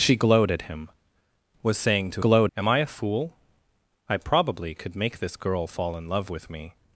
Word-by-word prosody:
She 135 - +7
glowed 110 -2 +5
at 85 -1 -2
him. 80 -2 -12 0.7
Was 110 -2 +1
saying 100 -5 +2
to - - -6
glowed, 115 -2 +5
"Am 100 - -3
I 120 +5 +5
a 150 -1 -1
fool? 115 +10 -4 0.7
I - - +1
probably 80 -2 0
could 100 -1 -11
make 115 +3 -3
this 90 -1 -6
girl 90 -4 -3
fall 85 -2 -5
in 85 0 -12
love 95 +1 -3
with 85 -1 -10
me. 80 +2 -13
100 Hz, 200 wpm, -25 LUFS, 85-110 Hz, 0.7 s, She